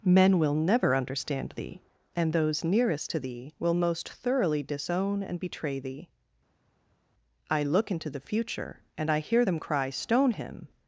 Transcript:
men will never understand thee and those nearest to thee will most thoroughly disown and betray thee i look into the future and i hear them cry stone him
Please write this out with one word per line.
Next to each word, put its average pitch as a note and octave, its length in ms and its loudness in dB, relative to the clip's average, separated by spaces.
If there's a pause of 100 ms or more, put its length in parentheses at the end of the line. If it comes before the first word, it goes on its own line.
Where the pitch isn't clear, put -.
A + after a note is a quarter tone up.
men F#3 360 6
will D3+ 160 2
never D#3+ 400 2
understand C3+ 600 -4
thee - 240 -8 (360)
and D#3+ 180 0
those D#3 300 0
nearest F#3 480 0
to D#3+ 100 -2
thee B2+ 400 -8
will E3+ 140 0
most F3 340 0
thoroughly F#3 560 0
disown F#3 580 -2
and F3 200 -4
betray C#3 400 -4
thee C3+ 280 -10 (1400)
i D3+ 140 2
look D3+ 280 2
into E3 180 -2
the C3+ 120 -6
future - 600 -4 (160)
and D#3 140 -2
i D3+ 80 2
hear A3+ 240 2
them F#3 180 0
cry C#3 300 -2
stone B3+ 440 2
him A2+ 360 -8 (180)